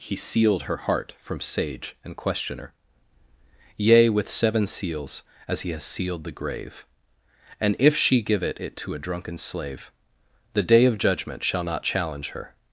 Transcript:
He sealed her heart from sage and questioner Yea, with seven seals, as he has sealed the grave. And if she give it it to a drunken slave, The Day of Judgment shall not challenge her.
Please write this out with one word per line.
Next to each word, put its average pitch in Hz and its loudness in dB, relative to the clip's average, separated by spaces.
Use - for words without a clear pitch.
He - -6
sealed 107 2
her 82 -4
heart - -4
from 82 -8
sage - -4
and 85 -10
questioner - -6
Yea, 117 8
with 104 0
seven 110 2
seals, 80 -4
as 92 -2
he 90 -4
has 76 -4
sealed 90 -2
the 80 -8
grave. 65 -8
And 104 2
if 139 6
she 127 2
give 104 0
it 82 -4
it 90 -6
to 92 -6
a 73 -6
drunken 87 -6
slave, 71 -6
The 101 2
Day 117 8
of 117 4
Judgment 92 0
shall 87 -2
not 85 -4
challenge 78 -4
her. - -12